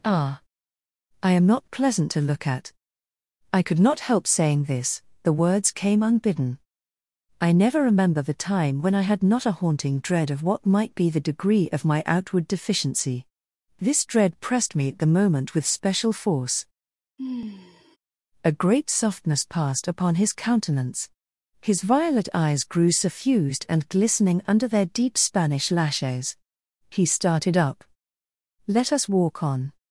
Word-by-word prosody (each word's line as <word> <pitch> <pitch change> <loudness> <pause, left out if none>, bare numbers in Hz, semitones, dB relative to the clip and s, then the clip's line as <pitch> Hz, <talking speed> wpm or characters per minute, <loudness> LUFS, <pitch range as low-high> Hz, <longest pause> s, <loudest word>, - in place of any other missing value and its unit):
"Ah! 145 -10 -1 0.8
I 190 -1 +3
am 180 0 +5
not 230 +7 +2
pleasant 240 - 0
to 155 - -1
look 145 +1 -3
at,?" 130 -2 -5 0.8
I 190 - +4
could 175 -1 -1
not 265 +11 +5
help 220 -8 0
saying 150 -4 +3
this; 130 -3 -3 0.2
the 165 - +2
words 180 +6 +2
came 205 +2 +1
unbidden: 215 - 0 0.8
I 170 0 +2
never 230 - +4
remember 190 - +3
the 150 - -4
time 150 -4 -2
when 190 +3 +1
I 200 - +2
had 205 0 0
not 230 +7 +2
a 230 - +2
haunting 150 -6 -2
dread 160 +1 -1
of 140 0 -5
what 195 +6 -2
might 205 +3 +1
be 175 -2 +1
the 155 -2 -3
degree 190 +3 +1
of 150 - -5
my 155 -1 +2
outward 180 -1 -1
deficiency; 145 - -2 0.5
this 265 +10 +2
dread 200 -7 +1
pressed 240 -7 -1
me 140 -3 0
at 135 - -7
the 160 0 +2
moment 170 -8 +1
with 155 -5 +1
special 200 +3 0
force. 140 - -2 1.8
A 165 - +3
great 190 - +1
softness 180 - 0
passed 145 -4 -3
upon 175 -1 -1
his 210 +2 +2
countenance; 155 - -2 0.5
his 205 -5 0
violet 260 - +2
eyes 150 -5 +1
grew 170 -1 +2
suffused 170 - 0
and 160 -3 -1
glistening 195 -2 +2
under 220 +5 +3
their 210 -5 +1
deep 240 +9 -2
Spanish 150 -5 +2
lashes: 140 -6 -1 0.6
he 190 -3 +1
started 170 +1 +1
up; 155 -7 0 0.8
"Let 240 +7 +1
us 280 -5 +2
walk 180 -5 0
on." 135 -1 -4
175 Hz, 150 wpm, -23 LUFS, 150-210 Hz, 1.8 s, am